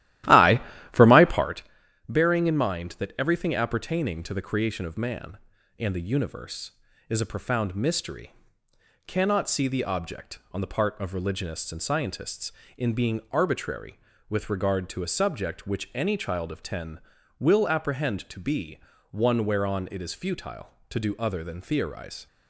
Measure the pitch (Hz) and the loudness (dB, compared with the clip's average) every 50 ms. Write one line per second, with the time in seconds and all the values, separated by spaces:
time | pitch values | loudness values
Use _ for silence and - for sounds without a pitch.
0 | _ _ _ _ - - 170 123 87 87 110 123 - - - - - - - - | _ _ _ _ 6 8 10 10 10 8 6 4 2 -10 -16 -18 -20 -4 8 10
1 | 120 113 120 147 175 - - - 69 76 - - - - _ _ _ _ _ _ | 10 12 12 10 10 8 6 0 0 -2 -4 -10 -14 -18 _ _ _ _ _ _
2 | _ - 113 151 165 170 175 170 170 170 160 147 127 101 92 85 85 87 - - | _ -2 0 2 2 4 2 2 2 2 2 2 0 0 -2 -4 -6 -10 -6 -6
3 | 101 - - - 135 156 170 - - 170 139 - 117 113 - 113 - - 160 170 | -8 -6 -4 -4 0 0 0 0 0 -2 0 0 0 0 -2 -4 -2 -2 -2 -2
4 | 156 107 82 82 90 - 98 95 - - - 104 110 113 - - 92 82 78 - | -2 -2 -4 -6 -6 -6 -6 -6 -4 -2 -2 0 0 0 -2 -4 -8 -6 -4 -4
5 | 113 123 117 - - - 101 - - _ _ _ _ _ _ - 117 104 92 87 | -4 -4 -6 -8 -10 -14 -16 -20 -20 _ _ _ _ _ _ -6 -4 -2 -2 -4
6 | 85 95 123 143 117 78 - - 58 - - - - - _ _ - _ _ _ | -4 -2 -2 -2 -2 -2 -6 -14 -14 -12 -12 -12 -14 -16 _ _ -20 _ _ _
7 | _ _ 117 107 110 - - 101 - - 123 117 107 98 92 101 113 156 165 - | _ _ -2 -2 -2 -4 -6 -8 -4 -2 0 0 0 -2 -2 0 0 0 0 -2
8 | - - 71 57 58 - - - _ _ _ _ _ _ _ _ _ _ _ _ | -6 -8 -12 -12 -14 -18 -20 -20 _ _ _ _ _ _ _ _ _ _ _ _
9 | _ - - 185 185 202 208 202 - - - - 135 131 135 131 - - 95 90 | _ -6 -2 0 0 2 2 0 0 -2 -2 -2 0 0 0 -2 -2 -2 -2 -4
10 | 87 - - - - - - - _ _ - 98 98 - - - 107 104 - - | -4 -8 -12 -12 -12 -16 -18 -18 _ _ -6 -6 -6 -4 0 0 0 0 0 -4
11 | 101 87 95 92 90 98 95 - 95 82 78 - - - 82 82 - - 139 160 | -6 -4 -4 -2 -2 -2 -2 -2 -6 -6 -6 -8 -10 -10 -8 -8 -4 -2 -2 -2
12 | 143 92 - - - - - - - - - - - - - - 127 117 110 120 | -2 -4 -6 -8 -10 -12 -10 -10 -12 -12 -14 -16 -20 -20 -8 -2 -2 -2 0 2
13 | 120 117 110 110 - _ - 147 180 175 127 - - - 67 53 53 55 - _ | 0 0 0 -2 -6 _ 0 0 2 2 0 -4 -4 -8 -8 -8 -10 -14 -18 _
14 | _ _ _ _ _ - 107 104 - - 104 95 98 98 98 95 92 - - 98 | _ _ _ _ _ -4 -4 -4 -2 -2 -2 0 2 2 2 2 -2 -4 -6 -6
15 | 87 85 - - 190 202 156 110 98 82 82 - - 95 98 95 - - - 123 | -4 -4 -2 0 0 -2 0 -2 -4 -6 -6 -8 -4 -4 -4 -4 -4 -8 -6 -4
16 | 147 202 214 - - - 90 87 85 82 80 - - - - 87 82 80 78 - | -2 -2 -2 -2 -4 -4 -4 -4 -4 -6 -8 -12 -8 -8 -6 -6 -6 -8 -12 -14
17 | - - _ _ _ _ _ _ 120 151 196 214 208 - 160 156 - 147 135 127 | -18 -20 _ _ _ _ _ _ 2 4 4 4 2 0 -2 -2 -2 -4 -4 -2
18 | 156 135 104 92 - _ - 98 90 135 151 127 85 76 78 - - _ _ _ | -2 -2 -2 -4 -8 _ -16 -8 -4 -4 -2 -2 -4 -8 -14 -20 -20 _ _ _
19 | _ _ - 104 113 123 120 117 107 104 104 101 101 98 98 95 92 - - 92 | _ _ -2 2 2 2 4 2 2 2 0 0 0 0 0 -2 -4 -6 -8 -8
20 | 90 82 - - - 190 180 - - - 57 55 - - _ _ - _ - 107 | -8 -8 -10 -6 -4 -6 -6 -4 -8 -12 -12 -12 -16 -18 _ _ -20 _ -4 -2
21 | 107 104 101 - 113 110 92 85 82 87 82 87 - - 151 143 98 76 62 52 | -2 -2 -2 -2 -4 -4 -4 -4 -6 -8 -10 -10 -6 -4 -2 -2 -2 -4 -6 -12
22 | - - - - - _ _ _ _ | -14 -14 -14 -16 -16 _ _ _ _